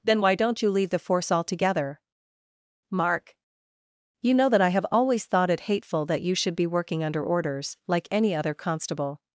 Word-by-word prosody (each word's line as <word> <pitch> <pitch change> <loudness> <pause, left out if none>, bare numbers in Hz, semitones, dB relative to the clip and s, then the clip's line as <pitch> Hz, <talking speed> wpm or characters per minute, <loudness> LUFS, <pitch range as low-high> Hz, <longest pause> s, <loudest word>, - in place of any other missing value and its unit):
"Then 220 -1 +3
why 190 -2 +5
don't 225 +2 0
you 210 -2 +3
leave 195 -2 0
the 180 - +1
force 180 +1 -1
altogether, 170 -4 0 0.9
Mark? - - -1 0.9
You 250 +1 +3
know 260 +1 +5
that 210 -5 +5
I 180 - +5
have 195 +2 +1
always 240 0 +2
thought 180 -1 +2
it 165 - 0
hateful 200 -7 -2
that - - -1
you 180 +1 -1
should 185 -1 0
be 175 0 +1
working 170 -1 -2
under 155 -1 -3
orders, 150 -5 -3
like 175 -2 -1
any 210 -2 +2
other 150 0 -2
constable." 150 -3 -5
180 Hz, 185 wpm, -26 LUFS, 160-205 Hz, 0.9 s, why